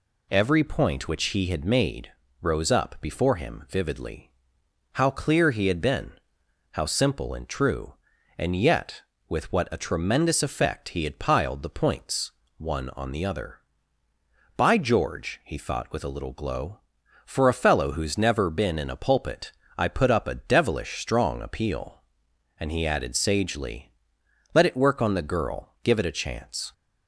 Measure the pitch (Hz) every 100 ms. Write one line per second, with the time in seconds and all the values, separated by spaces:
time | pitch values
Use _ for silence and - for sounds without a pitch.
0 | _ _ _ 98 110 156 147 - 120 67
1 | - 80 - 104 90 85 78 127 117 53
2 | - _ _ _ 85 78 80 120 - -
3 | 78 - 131 98 60 55 - 92 78 62
4 | 58 55 - _ _ _ _ _ _ -
5 | 135 - - 160 165 110 98 87 117 117
6 | 50 - _ _ _ _ _ - 78 -
7 | 139 135 62 62 62 - 139 67 50 -
8 | _ _ _ - 85 90 127 143 - -
9 | _ _ _ 82 - 92 85 82 - 85
10 | 87 127 165 160 143 - 143 - - 87
11 | 76 - - 143 69 71 76 - 151 80
12 | - - - _ _ _ 80 71 64 -
13 | 67 71 95 65 55 - _ _ _ _
14 | _ _ _ _ _ - 135 226 123 113
15 | 71 - - - - - - 60 - 80
16 | 71 69 65 64 71 64 80 104 _ _
17 | _ _ - - 127 123 220 131 73 76
18 | 78 90 113 110 90 80 101 80 67 65
19 | - 135 - - - _ _ - 90 -
20 | 127 110 - 64 - 127 131 69 - -
21 | - 117 95 58 55 - 110 65 - -
22 | _ _ _ _ _ _ 80 82 80 76
23 | 62 - - 101 90 76 64 57 - _
24 | _ _ _ _ _ 151 175 127 139 -
25 | 110 95 76 87 64 50 - _ - 110
26 | 87 - - 58 - - - _ _ _